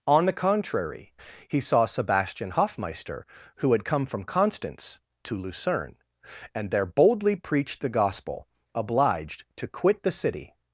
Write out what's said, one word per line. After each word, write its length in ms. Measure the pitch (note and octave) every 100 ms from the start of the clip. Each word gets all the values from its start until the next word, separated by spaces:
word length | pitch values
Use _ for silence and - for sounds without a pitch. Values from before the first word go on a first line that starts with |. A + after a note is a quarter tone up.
| -
On 180 | D3+
the 80 | F3+
contrary 800 | F#3 F#3 G#3+ G3 G#2+ E2 A#1 - _ - - -
he 140 | C#3+
saw 240 | - B2+
Sebastian 680 | A2+ - G#2+ G2 F#2 - G2
Hofmeister, 720 | F2+ G#3 - F2+ E2 - C#2+ - - - -
who 160 | C#3
had 100 | A2+
come 220 | - D3 C3+
from 180 | G#2
Constance 760 | F2 F3+ G#3 - E2 - - - _ _
to 120 | - G2+
Lucerne, 640 | F#2+ - - D3+ C#2 - _ _ - - - A2
and 160 | G#2
there 140 | G#2 F#2
boldly 500 | - F3+ A3+ G3+ G3+
preached 460 | - D3 C#3+ -
the 80 | C3
gospel, 580 | A2+ G2+ F#2+ - C#2+ - _ _
obliged 720 | A#2 A2 A#2 C#3 E2+ D#2+ - - -
to 100 | A#2+
quit 360 | - F3+ G#3
the 120 | F#3+ -
city. 400 | C3+ D#2+ - _ _